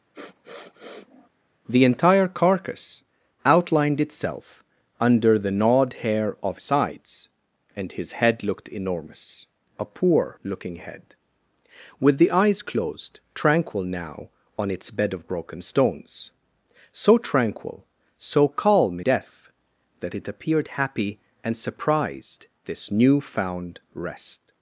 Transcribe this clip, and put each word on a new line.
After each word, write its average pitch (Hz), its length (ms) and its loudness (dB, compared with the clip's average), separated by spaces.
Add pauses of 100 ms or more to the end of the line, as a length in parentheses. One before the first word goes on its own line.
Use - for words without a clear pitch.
(1700)
The 127 160 6
entire 180 440 4
carcass - 720 -2 (420)
outlined 147 560 4
itself - 640 -6 (380)
under 117 360 6
the 101 140 0
gnawed 117 440 2
hair 107 460 -2
of 95 200 -6
sides, - 720 -4 (460)
and 92 160 -8
his 87 220 -8
head 113 320 0
looked 101 240 -6
enormous 90 760 -8 (340)
a - 60 -4
poor 143 580 0
looking 92 320 -8
head, 85 400 -16 (800)
with 139 200 4
the 170 120 6
eyes 196 320 2
closed, - 560 -6 (160)
tranquil 151 480 0
now 90 460 -8 (300)
on 101 120 -2
its 92 200 -8
bed 104 240 -2
of 82 120 -12
broken 85 360 -6
stones, - 680 -2 (600)
so - 240 6
tranquil, - 720 -2 (320)
so - 280 2
calm 139 540 2
death, - 520 -2 (480)
that 92 160 -6
it - 140 -8
appeared 156 500 -4
happy 104 400 -4 (240)
and 113 140 -4
surprised 107 880 -4 (180)
this - 240 -6
new 127 300 4
found 90 600 -8 (140)
rest. - 680 -12